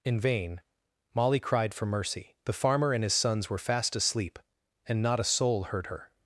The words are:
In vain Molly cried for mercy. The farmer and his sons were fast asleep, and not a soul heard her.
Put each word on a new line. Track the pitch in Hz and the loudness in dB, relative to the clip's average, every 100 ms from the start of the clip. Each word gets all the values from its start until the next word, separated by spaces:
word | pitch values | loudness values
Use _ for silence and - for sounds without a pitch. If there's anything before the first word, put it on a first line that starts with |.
In | 127 117 | 0 0
vain | 131 117 87 87 _ _ _ _ _ | 2 0 -4 -8 _ _ _ _ _
Molly | 120 123 135 | 0 2 2
cried | - 123 110 | 2 0 0
for | - | -2
mercy. | 104 104 95 - - _ | -2 -2 -2 -6 -12 _
The | - | -6
farmer | 104 135 139 147 | 0 2 2 2
and | 120 | 2
his | 107 | 2
sons | - 117 110 101 | 2 2 0 -2
were | 98 | -4
fast | - 120 - | 0 0 0
asleep, | 110 - 117 90 - _ _ _ _ | 0 0 0 -4 -8 _ _ _ _
and | - 110 | -2 0
not | 117 123 | 2 0
a | |
soul | 110 - 123 110 | 0 2 2 2
heard | 92 98 - | 0 -4 -4
her. | 82 - _ | -10 -14 _